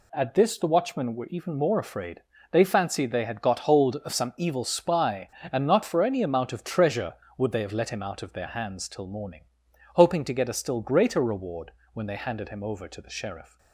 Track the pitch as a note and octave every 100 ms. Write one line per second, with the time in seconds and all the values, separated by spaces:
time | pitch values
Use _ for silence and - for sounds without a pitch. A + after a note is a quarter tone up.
0 | _ D3+ B2+ - A3+ - E3 E3 E3+ -
1 | B2 A#2 A#2+ F3 - C#3+ D3+ F#3 - G#2+
2 | F2 - _ _ _ E3 F#3 G#3 F3 -
3 | C3 A#2+ A2+ A2 B2+ A#2+ - D3+ C3+ A2+
4 | - - B2 - F3 C3 A2+ - - E3+
5 | C#3 G2 F2+ - F3 C3+ C#3 G#3 - E3+
6 | A3+ C4+ F#3 C3 B2+ A#2 - - E3+ A#2
7 | F2 - _ - B2+ A2+ G2+ G#2+ - A2
8 | G2 G2 G#2 - F2 A#2 A2 F#2+ - -
9 | F#2+ G#2 G2+ E2 _ _ _ _ - -
10 | F3 E3+ C3+ B2+ A#2+ A2+ - A#2+ G#2+ C#3+
11 | A#3+ E3+ A#2+ G2+ F#2 E2+ E2 _ _ -
12 | G#2 G2+ C3 A2 G2+ G#2 G#2 G2+ F2 -
13 | - - G#2+ E2 - _ _